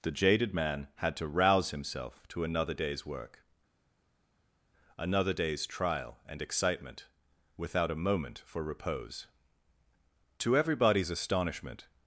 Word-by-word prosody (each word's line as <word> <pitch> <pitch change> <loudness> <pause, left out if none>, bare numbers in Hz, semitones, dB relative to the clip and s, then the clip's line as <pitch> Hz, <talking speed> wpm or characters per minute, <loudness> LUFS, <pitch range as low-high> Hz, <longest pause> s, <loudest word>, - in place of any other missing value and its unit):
The - - -1
jaded 105 +4 +5
man 75 -5 -2
had - - -1
to 80 - -3
rouse 90 +2 +5
himself 70 -4 -7
to 85 - -4
another 80 0 -1
day's 70 -2 -3
work, - - -10 1.5
another 95 +3 +1
day's 80 -4 -1
trial - - -3
and - - -11
excitement, - - -1 0.5
without 85 -2 0
a 80 +1 -4
moment 90 -8 -1
for 80 -2 -6
repose. 75 -1 -6 1.1
To 120 +2 +3
everybody's 115 - +4
astonishment 90 0 -2
85 Hz, 120 wpm, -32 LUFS, 80-95 Hz, 1.5 s, jaded